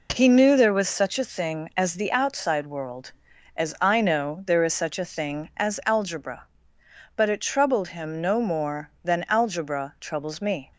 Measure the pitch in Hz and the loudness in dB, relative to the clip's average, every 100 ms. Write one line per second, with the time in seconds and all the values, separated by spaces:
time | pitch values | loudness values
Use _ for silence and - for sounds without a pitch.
0 | - - 254 254 269 277 220 196 190 - | -8 4 6 8 8 8 6 4 0 0
1 | 196 - 254 - 165 160 160 - 185 175 | -2 -2 -6 -4 -4 -6 -4 -2 -2 -2
2 | 208 247 269 - - 151 147 143 131 123 | -2 0 -2 -2 -2 -2 -2 -8 -8 -10
3 | - - _ - - - 160 - 190 226 | -14 -20 _ -20 -14 -6 -6 0 2 4
4 | 208 151 143 165 190 170 165 - 165 - | 2 2 -2 -6 0 2 2 0 -4 -4
5 | 175 - 147 147 156 - 208 202 - 220 | -8 -6 -6 -6 -8 -4 -4 -2 0 0
6 | 190 165 135 117 - _ _ _ _ - | 0 -8 -10 -12 -16 _ _ _ _ -20
7 | - - 214 202 - 277 285 247 180 170 | -12 0 0 2 -2 2 2 2 -2 -8
8 | 156 160 175 226 226 160 147 147 147 _ | -8 -4 0 0 0 0 -2 -4 -10 _
9 | 175 175 - 220 233 175 151 143 139 _ | -2 -2 2 0 0 -2 -4 -4 -6 _
10 | - 151 151 156 202 170 131 | -8 -6 -6 -6 -4 -4 -6